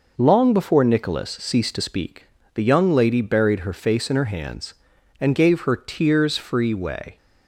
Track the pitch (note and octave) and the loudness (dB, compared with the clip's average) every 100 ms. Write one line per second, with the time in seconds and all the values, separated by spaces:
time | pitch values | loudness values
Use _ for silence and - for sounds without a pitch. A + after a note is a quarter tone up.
0 | _ - B2+ A3 B3+ G#3 - D3+ B2+ A2+ | _ 0 4 4 4 2 2 2 4 2
1 | - D2 - - - A#2+ G#2+ - - G2 | 0 -6 -6 -12 -2 -2 -2 -6 -6 -6
2 | E2 - _ _ _ - A2 D3+ F#3 C#3+ | -8 -12 _ _ _ -4 2 2 4 2
3 | A#2 A#2+ G#2 G#2+ G#2+ G2+ F2+ F#2 A2+ A2+ | 2 0 0 0 2 0 -4 -4 -2 -2
4 | - C3+ B2+ F2+ C#2 A#1 - _ _ _ | -2 -4 -4 -6 -8 -10 -16 _ _ _
5 | _ _ C3+ C#3 E3 E3+ - - - - | _ _ -2 2 2 2 -2 -4 -6 -2
6 | D#3 D#3 D3+ - - B2 A#2 G#2 E2+ - | 0 2 0 -4 -4 -2 -2 -2 -6 -8
7 | - - _ _ | -12 -20 _ _